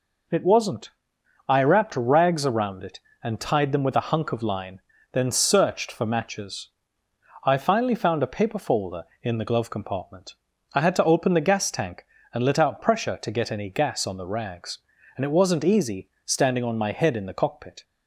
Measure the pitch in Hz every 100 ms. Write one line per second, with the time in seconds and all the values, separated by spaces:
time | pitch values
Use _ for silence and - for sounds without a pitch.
0 | _ _ _ 165 175 220 208 113 - _
1 | _ _ _ _ - 135 135 196 214 135
2 | 120 151 175 165 139 113 104 95 95 -
3 | _ _ 120 110 - 151 147 143 135 117
4 | - 160 151 117 113 95 92 95 _ _
5 | _ 131 127 - - 202 143 - - -
6 | 110 117 110 - 101 - - _ _ _
7 | _ _ _ - - 135 - 208 254 226
8 | 175 160 127 - 220 202 - 117 92 85
9 | - _ 120 113 107 117 113 110 - 95
10 | - 92 - - _ _ _ 139 165 180
11 | 160 165 190 170 156 196 - - 95 -
12 | _ _ _ 117 127 143 147 104 - 220
13 | - 95 - 110 110 107 104 95 143 -
14 | 110 95 90 110 104 87 - - _ _
15 | - - 139 160 190 165 160 214 131 95
16 | - _ - - 139 123 120 113 104 104
17 | 160 113 95 - 143 - 90 - _ _